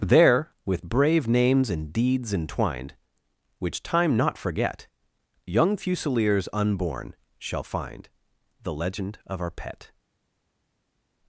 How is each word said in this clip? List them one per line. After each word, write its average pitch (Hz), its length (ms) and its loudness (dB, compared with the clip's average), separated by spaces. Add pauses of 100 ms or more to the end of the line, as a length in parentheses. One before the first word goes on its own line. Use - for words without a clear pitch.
There, 127 480 6 (160)
with 92 200 -2
brave 143 440 2
names 123 440 4
and 78 200 -4
deeds 120 440 0
entwined, 78 600 -2 (680)
Which - 220 -4
Time 170 320 2
not 131 220 2
forget, 98 520 -4 (580)
Young 151 320 2
Fusiliers 117 760 0
unborn 87 640 -2 (240)
shall - 260 -6
find - 460 -8 (520)
The 82 120 -4
legend 92 520 -4
of 90 160 -8
our 87 120 -4
pet. - 400 -12 (1400)